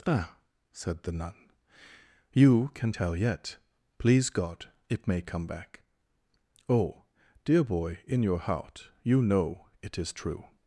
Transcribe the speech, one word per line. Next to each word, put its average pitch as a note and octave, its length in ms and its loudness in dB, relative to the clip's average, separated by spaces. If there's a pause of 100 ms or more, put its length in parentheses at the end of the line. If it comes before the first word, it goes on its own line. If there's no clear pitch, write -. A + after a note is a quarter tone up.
ah!" A#2+ 320 -2 (340)
said - 320 -8
the F2+ 80 -6
nun, E2+ 400 -10 (800)
"you B2+ 400 6
can A2+ 200 -4
tell F2 260 -4
yet. G2+ 400 -4 (420)
Please B2+ 320 4
God E2+ 380 -6 (220)
it - 180 -4
may F2+ 140 0
come E2+ 240 -8
back. E2 360 -14 (880)
Oh! A#2 360 0 (400)
dear D#3 200 2
boy, F2 420 -4
in B2+ 160 0
your F#2 160 2
heart - 520 -6 (120)
you B2+ 200 2
know G2 440 2 (160)
it - 160 -10
is E2+ 140 -6
true." - 360 -8 (180)